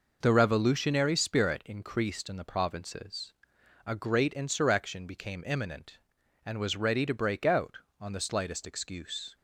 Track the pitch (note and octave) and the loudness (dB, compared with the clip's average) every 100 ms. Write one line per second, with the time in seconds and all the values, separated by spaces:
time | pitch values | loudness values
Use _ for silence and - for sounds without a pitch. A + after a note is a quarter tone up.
0 | _ _ B2 A#2 A2+ A2 A2+ C#3+ D3+ C#3 | _ _ 4 6 6 6 4 2 0 2
1 | C#3+ - - C3+ G2 D2+ - G2+ - - | 2 0 2 2 2 0 -6 -12 -4 -2
2 | A2 - - F#2+ F2 G2 F2+ E2+ F2+ - | -2 -4 -10 -10 -4 -2 0 -2 -10 -12
3 | G2 - - _ _ _ _ _ - A2 | -10 -12 -12 _ _ _ _ _ -8 -6
4 | A2+ A2+ C#3+ C#3 C#3 - C#3+ G2+ - F#2 | 2 4 2 0 -4 2 4 4 0 -10
5 | F2+ F#2+ - F#2+ F#2+ C#3+ F#2+ D2+ - - | -10 -10 -8 -8 -4 -4 -4 -8 -14 -20
6 | _ _ _ _ - A2+ G2+ G2 A2 A#2 | _ _ _ _ -8 -2 -2 0 2 2
7 | C#3 - A2 G2+ D3 E3+ - - _ _ | 0 0 0 2 2 2 0 -14 _ _
8 | G2+ G2 - G#2+ F#2 - - - - F2+ | -8 -6 -2 -2 -2 -6 -8 -10 -8 -10
9 | D#2+ - - _ | -10 -10 -12 _